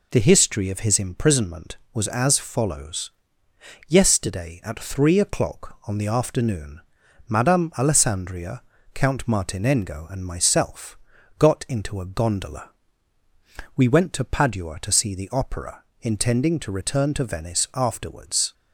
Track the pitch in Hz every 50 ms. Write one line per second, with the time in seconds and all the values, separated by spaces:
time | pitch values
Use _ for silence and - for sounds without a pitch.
0 | _ _ - 127 101 135 196 190 - - - 110 95 95 95 - - 110 101 -
1 | 101 92 85 - - 156 147 131 107 85 82 80 82 - - - - _ _ 113
2 | 101 - - 123 127 143 139 - - - - 123 113 98 76 71 71 78 - -
3 | - - _ _ _ _ _ _ _ _ _ _ - - - _ - - 147 190
4 | 190 - - - - 113 98 92 85 85 85 87 - 104 113 - - - - 135
5 | 143 156 180 202 202 - - - 92 78 - - - - - _ - - 104 104
6 | 104 104 110 127 123 - - 131 120 113 98 82 73 71 73 85 _ _ _ _
7 | _ _ _ - - - 107 110 123 165 185 180 170 160 - - 123 151 147 -
8 | - 123 101 95 92 92 92 87 85 90 120 - _ _ _ _ _ - _ -
9 | - 135 135 117 - - 113 101 90 - - 92 98 127 147 123 95 85 80 82
10 | 80 85 95 95 92 90 87 90 - - - 170 123 - - - - - - -
11 | - _ - - _ _ _ _ - 156 - - - - 135 107 95 - 101 98
12 | 90 92 95 - 117 113 104 95 87 78 - - - - _ _ _ _ _ _
13 | _ _ _ _ _ _ _ _ _ _ _ - - - - - 131 120 120 160
14 | 190 160 - - 123 - - - 147 131 98 92 87 80 76 85 - 104 - -
15 | - 107 95 90 98 - 123 135 127 - - - 64 - - - _ _ _ _
16 | - 120 107 101 - 127 117 123 131 160 170 147 - - 95 95 - - - 139
17 | 139 147 143 - 135 104 - 80 80 87 82 - - - - 131 131 117 - -
18 | - 82 - - - - - - - - _ _ _ _